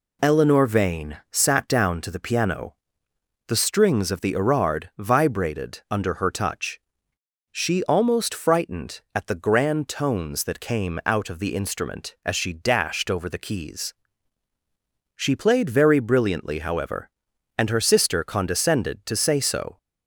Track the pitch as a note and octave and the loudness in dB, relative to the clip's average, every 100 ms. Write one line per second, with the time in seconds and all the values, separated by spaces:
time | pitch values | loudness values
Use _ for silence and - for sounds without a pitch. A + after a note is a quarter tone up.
0 | _ _ D3 D#3 D3+ C#3+ C3 G#2+ F#2+ E2 | _ _ 2 4 6 6 6 4 2 -2
1 | D2+ D2 _ - - C#3 - B2+ F#2+ E2+ | -8 -12 _ 0 2 2 2 2 2 0
2 | - F2 - A#2 G#2 D#2+ - _ _ _ | -6 -10 -2 0 2 -2 -8 _ _ _
3 | _ _ _ _ - A2+ - G3 G#3+ A#2+ | _ _ _ _ -4 -2 0 4 4 4
4 | F2+ F#2+ G2+ - G2+ C#3 F2 D#2 - - | 0 -2 -2 0 2 2 0 -2 -8 -12
5 | G2+ B2+ D#3 G2 E2+ C#2+ B1 - _ G2+ | 0 2 2 0 -2 -4 -10 -12 _ -2
6 | F#2 E2 F#2 - G2+ - - - _ _ | -2 0 -2 0 -4 -4 -8 -10 _ _
7 | _ _ _ _ _ - - F3+ - D#3+ | _ _ _ _ _ -6 -2 0 2 2
8 | A#3+ A#3 - - - E3 - E2+ C2 - | 2 0 -2 -2 2 2 0 -8 -8 -14
9 | _ G#2 - F2 G#2 A2 D3 D3+ C#3+ - | _ -8 -4 -2 2 4 4 0 -4 -2
10 | C#3+ G#2 D#2 D2 - E2 - A#2 F#2 E2 | -2 0 -2 -6 -6 -6 -4 -2 -2 -2
11 | - A2 - E2+ G2 G2 G2+ - D2 - | -2 -2 -4 -6 -4 -4 -6 -6 -6 -8
12 | - _ - - F#2 E2 A#2 A#2+ D#2 - | -14 _ -6 -4 -6 -4 0 0 0 -4
13 | - F#2 F2+ - - G2+ D2+ - - _ | -4 -4 -4 -8 -8 -8 -8 -10 -12 _
14 | _ _ _ _ _ _ _ _ _ _ | _ _ _ _ _ _ _ _ _ _
15 | _ - - C3 G#3 B3+ F#3+ A#2 D3+ D3 | _ -6 -2 0 2 2 2 4 6 4
16 | A2+ B2+ G#2+ E2 - D#2 E2 E2+ C#2 G1+ | 4 2 2 -2 -4 -6 -4 -4 -4 -8
17 | - _ _ _ _ - A2 A2+ - G#3+ | -10 _ _ _ _ -2 0 0 4 4
18 | - F2 - G#2 F2+ F2+ - D3+ D#2+ - | 4 -2 -2 -2 0 0 2 0 0 -8
19 | - A2 - D3 - - G1+ - _ _ | -6 -2 0 0 0 -4 -8 -14 _ _